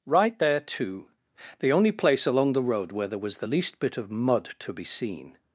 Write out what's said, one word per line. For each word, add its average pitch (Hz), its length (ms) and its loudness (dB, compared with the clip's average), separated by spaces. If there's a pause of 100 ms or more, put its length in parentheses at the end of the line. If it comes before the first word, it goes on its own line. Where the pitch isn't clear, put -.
Right 202 320 2
there, 147 240 2
too, 95 480 -8 (500)
the 135 140 2
only 208 180 6
place 156 340 2
along 135 280 2
the 131 100 2
road 104 300 -2
where 101 160 -2
there 104 100 -6
was 101 200 -8
the 110 100 -6
least 156 340 -4
bit 123 160 -2
of 104 140 -8
mud 117 480 0
to - 160 -10
be 92 100 -10
seen! 73 540 -8 (160)